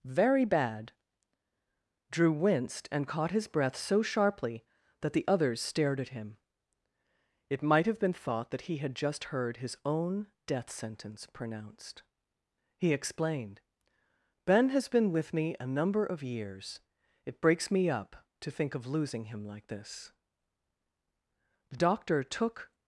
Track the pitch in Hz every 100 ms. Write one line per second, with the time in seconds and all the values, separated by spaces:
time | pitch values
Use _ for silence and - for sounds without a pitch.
0 | 127 131 233 269 240 170 123 110 113 _
1 | _ _ _ _ _ _ _ _ _ _
2 | _ 160 170 151 190 151 123 - - 147
3 | 139 - 160 208 208 156 131 - - 202
4 | 220 226 202 202 120 113 _ _ _ _
5 | 123 180 - 190 139 113 - - 143 135
6 | 127 113 107 107 _ _ _ _ _ _
7 | _ _ _ _ _ 139 151 151 190 214
8 | 190 175 - 113 117 131 - 156 151 123
9 | 147 151 - 135 120 117 127 - 143 156
10 | 170 196 208 _ - 131 - - 113 110
11 | 107 107 - - 117 110 107 - - -
12 | _ _ _ _ _ _ _ _ 175 139
13 | - - 160 151 104 101 _ _ _ _
14 | _ _ _ _ - 202 262 269 - 240
15 | 214 160 156 165 160 - 127 135 175 208
16 | 208 170 131 117 101 95 - - _ _
17 | _ _ - - 160 170 - 196 180 120
18 | 98 - _ _ - - 147 139 120 156
19 | 143 117 107 110 104 104 - 104 101 -
20 | - _ _ _ _ _ _ _ _ _
21 | _ _ _ _ _ _ _ 131 170 202
22 | - 156 131 - 226 - - _